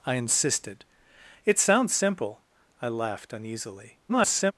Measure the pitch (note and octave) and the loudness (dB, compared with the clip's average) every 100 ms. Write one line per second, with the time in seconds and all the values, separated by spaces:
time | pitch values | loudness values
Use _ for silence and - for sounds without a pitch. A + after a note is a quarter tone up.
0 | - B2+ A#2 - D3 - - G2 - _ | -2 -2 0 0 0 -2 -6 -18 -20 _
1 | _ - - - - G#3 - G#3+ B3 - | _ -20 -20 -4 2 4 4 4 4 0
2 | G3 F#3 G#2 A2 _ _ _ _ A#2+ A2+ | 0 0 -6 -8 _ _ _ _ -6 -4
3 | A2+ G2 - A2 A2 A2+ A2+ G2 G#2+ _ | -4 -6 -10 -12 -10 -10 -10 -14 -20 _
4 | - B3 G3+ - G3 | -2 2 4 2 0